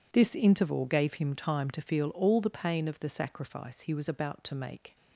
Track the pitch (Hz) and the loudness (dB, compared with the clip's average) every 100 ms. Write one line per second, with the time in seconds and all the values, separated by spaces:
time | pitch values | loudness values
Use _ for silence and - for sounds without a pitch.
0 | _ 240 233 - 214 196 160 139 127 156 | _ 4 4 6 6 6 4 0 0 2
1 | 147 - 143 139 - 147 139 156 - 156 | 2 0 -4 -2 -2 -2 -2 -6 -4 -2
2 | 147 175 190 226 208 - 175 165 156 151 | -2 2 4 4 0 -4 -4 -2 -4 -4
3 | 151 - 127 - 139 - 123 - - 151 | -8 -4 -6 -6 -10 -10 -12 -10 -6 -4
4 | 147 143 147 - - 139 127 123 - _ | -4 -4 -6 -6 -10 -8 -8 -12 -18 _
5 | _ | _